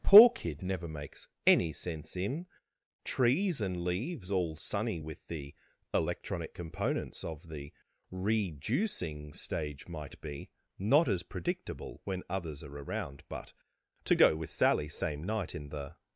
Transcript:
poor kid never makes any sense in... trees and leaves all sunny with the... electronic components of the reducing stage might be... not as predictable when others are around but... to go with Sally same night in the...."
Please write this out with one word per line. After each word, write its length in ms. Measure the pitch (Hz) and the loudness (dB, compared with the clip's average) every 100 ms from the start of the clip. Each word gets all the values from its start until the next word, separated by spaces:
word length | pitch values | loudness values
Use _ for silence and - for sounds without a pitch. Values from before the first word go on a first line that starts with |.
poor 260 | - 202 233 | 12 12 12
kid 320 | - 87 73 | 6 -6 -4
never 260 | 92 92 85 | -4 -2 -4
makes 420 | 78 71 - - _ | -6 -8 -10 -16 _
any 260 | - 165 85 | 2 2 2
sense 460 | 76 90 80 80 90 | -4 -4 -6 -6 -4
in... 300 | 95 82 180 _ _ _ _ _ | -2 -4 -8 _ _ _ _ _
trees 580 | - - 123 151 202 - | -8 2 2 4 0 0
and 220 | 98 90 | -2 0
leaves 480 | 87 90 143 156 92 | 0 -2 -4 -6 -2
all 240 | 95 82 | 0 0
sunny 440 | 80 - 101 117 85 | -4 -4 -2 -2 -4
with 300 | 78 76 _ | -6 -8 _
the... 260 | 82 69 - _ _ _ | -6 -6 -14 _ _ _
electronic 600 | 98 82 90 - 90 80 | 0 0 -4 -4 -4 -4
components 720 | - 82 - 101 151 71 - | -6 -8 -2 -2 -2 -4 -6
of 260 | 87 78 82 | -6 -6 -8
the 240 | 78 71 _ _ _ _ | -8 -8 _ _ _ _
reducing 1200 | 92 98 113 98 71 - 135 220 - 82 73 76 | -4 0 0 0 -6 -2 0 0 -2 -4 -4 -8
stage 540 | - - 90 76 69 - | -10 -4 -2 -4 -6 -8
might 320 | 82 73 - | -8 -8 -8
be... 300 | 78 71 90 _ _ - | -8 -8 -10 _ _ -6
not 300 | 101 139 160 | 2 4 4
as 160 | 92 | -2
predictable 760 | - 92 123 185 - 69 69 60 | -2 -4 -4 -4 -6 -8 -8 -8
when 200 | - 92 - | -6 -6 -4
others 340 | 95 85 73 | -4 -4 -8
are 140 | 76 71 | -8 -8
around 460 | 71 107 78 69 - | -6 -4 -6 -10 -8
but... 240 | 67 - _ _ _ _ _ | -10 -10 _ _ _ _ _
to 100 | - | -2
go 200 | 85 117 78 | 4 4 4
with 140 | 78 | -4
Sally 360 | - 131 113 73 | 2 2 2 -2
same 360 | - 87 73 | -4 -2 -2
night 320 | 87 110 85 | -2 -4 -4
in 140 | 80 71 | -6 -6
the...." 280 | 73 71 - _ | -6 -6 -10 _